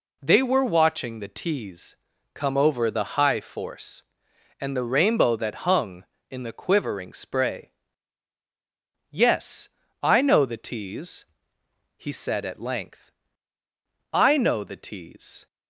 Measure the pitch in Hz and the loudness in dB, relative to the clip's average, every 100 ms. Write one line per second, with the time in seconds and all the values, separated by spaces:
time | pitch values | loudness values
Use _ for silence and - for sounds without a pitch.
0 | _ _ 139 214 262 262 254 165 160 - | _ _ 2 4 4 2 2 4 4 2
1 | 120 113 101 - 175 143 104 87 - - | -8 -8 -8 -6 -4 -4 -6 -12 -14 -16
2 | _ _ _ - 143 135 151 127 117 107 | _ _ _ -4 0 4 2 4 0 0
3 | 101 - 143 117 - - 92 - - - | -2 2 2 2 -4 -8 -8 -8 -10 -12
4 | _ _ _ _ _ _ 139 131 120 135 | _ _ _ _ _ _ -4 -4 0 2
5 | 196 233 127 113 110 - 175 185 107 90 | 2 4 2 2 -2 -4 0 0 0 -10
6 | - _ _ 127 120 - - 202 131 101 | -18 _ _ -8 -8 -8 0 2 2 -6
7 | 92 - - 135 127 98 - _ _ _ | -6 -8 -4 0 -2 -4 -14 _ _ _
8 | _ _ _ _ _ _ _ _ _ _ | _ _ _ _ _ _ _ _ _ _
9 | _ 147 233 139 - - - _ _ _ | _ 2 2 2 -2 -4 -8 _ _ _
10 | 147 208 285 180 131 117 - 117 98 110 | 2 4 6 4 4 -2 -6 -6 -6 -8
11 | 175 - - _ _ _ _ _ _ _ | -8 -10 -12 _ _ _ _ _ _ _
12 | 147 135 - 107 95 - 120 120 95 - | -6 -4 -2 -2 -4 -6 -6 -6 -6 -18
13 | _ _ _ _ _ _ _ _ _ _ | _ _ _ _ _ _ _ _ _ _
14 | _ 165 233 302 190 113 95 95 - 98 | _ 2 4 4 2 0 -4 -8 -8 -10
15 | 82 - - - - _ | -12 -14 -10 -10 -14 _